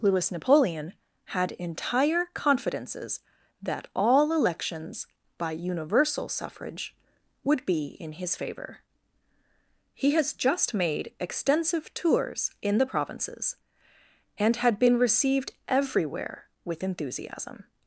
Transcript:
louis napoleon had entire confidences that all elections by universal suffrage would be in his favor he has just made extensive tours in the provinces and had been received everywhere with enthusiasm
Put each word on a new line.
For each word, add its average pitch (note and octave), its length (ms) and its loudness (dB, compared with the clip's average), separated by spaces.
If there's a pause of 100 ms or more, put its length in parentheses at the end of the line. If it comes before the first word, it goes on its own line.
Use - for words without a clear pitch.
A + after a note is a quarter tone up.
louis F#3+ 300 2
napoleon F3+ 640 4 (320)
had F3+ 280 -2
entire C#4 800 0
confidences - 840 -2 (420)
that D#3+ 340 -4
all C4+ 360 4
elections F3 760 -2 (300)
by D#3+ 140 -4
universal E3+ 760 0
suffrage - 680 -8 (480)
would C#4 220 0
be D#3 340 -2
in D#3 140 -10
his F3 220 -4
favor - 440 -8 (1120)
he C#4 180 2
has D#4 220 0
just - 400 0
made E3+ 460 -2
extensive D#4 760 0
tours - 580 0 (100)
in G3+ 160 2
the C4 80 4
provinces - 720 -4 (840)
and A3 200 4
had A#3 200 2
been B3 200 4
received C4 560 2 (140)
everywhere A3 800 -2 (180)
with E3+ 200 -4
enthusiasm - 840 -6 (200)